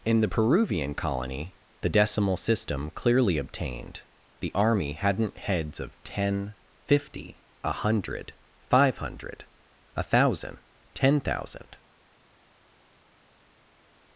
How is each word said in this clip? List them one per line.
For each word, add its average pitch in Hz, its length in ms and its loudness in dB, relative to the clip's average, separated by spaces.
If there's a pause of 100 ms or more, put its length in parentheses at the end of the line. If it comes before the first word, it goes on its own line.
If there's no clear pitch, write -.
In 113 180 4
the 107 60 2
Peruvian 110 680 2
colony 67 600 -4 (260)
the 90 80 0
decimal 101 480 4
system 76 540 0
clearly 120 480 2
obtained: 65 640 -6 (380)
"The - 140 -4
army 101 400 2
hadn't 101 440 0
heads 80 420 -2
of - 240 -10
ten, 101 500 -2 (220)
fifty, - 680 -4 (220)
a 76 80 -2
hundred, 92 600 -2 (240)
five 135 400 2
hundred, - 460 -10 (500)
a 82 80 -2
thousand, 120 560 0 (360)
ten 139 260 2
thousand.... - 580 -6 (2250)